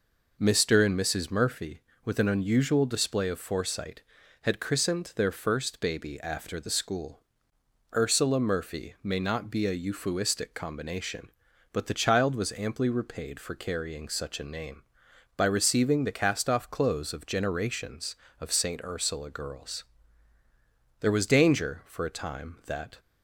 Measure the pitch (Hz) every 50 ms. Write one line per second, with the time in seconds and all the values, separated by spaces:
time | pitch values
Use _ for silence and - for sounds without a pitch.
0 | _ _ _ _ _ _ _ _ 107 104 104 - - - 113 104 107 104 95 92
1 | 95 - - 98 85 - 95 101 120 127 - - 85 78 78 - _ _ _ _
2 | _ 113 104 - 107 101 101 98 95 101 110 123 135 - 151 143 139 123 117 107
3 | - - - 104 95 92 87 - - - 101 92 92 - - - - - - -
4 | _ _ _ - - - - _ - 113 110 - - - 147 139 - - 170 175
5 | 175 - - - 104 95 - - - 107 110 131 135 - - _ - 87 80 78
6 | - 76 71 69 - 82 80 - - - - 82 - - - - - - 98 90
7 | 76 76 - _ _ _ _ _ _ _ _ _ _ _ _ _ _ _ - 113
8 | 113 110 - - 151 135 135 131 123 107 98 87 85 - - 80 - - - _
9 | - 101 95 92 92 95 110 120 - 107 110 107 104 98 92 90 85 98 98 -
10 | - 98 90 90 104 - - - - - _ - - 80 78 73 76 80 87 92
11 | - - - - - - _ _ _ _ _ _ _ _ - 107 - - 104 -
12 | - - 113 120 131 143 135 113 98 - - - 104 110 113 - 131 123 120 120
13 | - - - - 78 71 71 - - - 80 - - - 87 82 80 80 78 76
14 | 78 76 - - - 73 - - 73 71 76 80 80 71 67 - _ _ _ _
15 | _ _ - - _ _ _ - 104 98 98 101 - - - 123 123 135 147 147
16 | 135 104 - - - 101 101 - - - 123 120 - - - - 139 123 - -
17 | 87 - - 80 - - - 95 98 101 87 85 101 120 - - - - - 76
18 | - - - _ - - _ _ - - - - - 87 85 - - 90 90 -
19 | - - - 73 73 73 71 - 73 69 67 65 - - - - - _ _ _
20 | - _ _ _ _ _ _ _ _ _ _ _ _ _ _ _ _ _ _ _
21 | - 107 104 107 98 - 135 135 156 170 147 110 85 69 71 - - - - -
22 | 82 82 - - - 85 69 65 71 82 87 - _ - - 71 80 - - -
23 | _ _ _ _